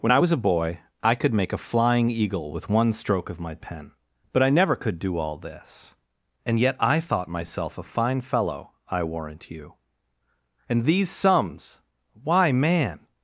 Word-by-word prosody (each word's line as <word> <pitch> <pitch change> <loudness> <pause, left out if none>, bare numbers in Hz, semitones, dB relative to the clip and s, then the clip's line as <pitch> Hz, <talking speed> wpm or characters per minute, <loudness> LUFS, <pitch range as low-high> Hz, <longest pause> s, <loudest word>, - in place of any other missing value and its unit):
when 115 - +3
I 125 - +7
was 175 -1 +4
a 170 - +3
boy 85 -6 -1 0.2
I 115 +1 +4
could 120 - 0
make 100 -4 0
a - - -1
flying 120 0 +2
eagle 100 -9 -3
with 85 +5 -9
one 115 +2 +3
stroke 105 -5 -1
of 90 - -9
my 80 -2 -8
pen, - - -14 0.4
but 130 - +4
I 135 - +4
never 175 +7 +4
could 105 -9 -5
do 95 -2 -3
all 75 -2 -4
this. - - -15 0.5
And 115 -1 +1
yet 130 +2 +3
I 155 - +4
thought 160 - -3
myself 85 0 -5
a - - -9
fine 120 +3 -1
fellow, 130 +1 -3 0.2
I 90 -2 -2
warrant 80 -1 -9
you. 80 -2 -14 0.9
And 120 -1 0
these 180 +7 +3
sums! 185 - +2 0.3
why 165 +7 +2
man! 135 - +1
115 Hz, 180 wpm, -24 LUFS, 85-130 Hz, 0.9 s, I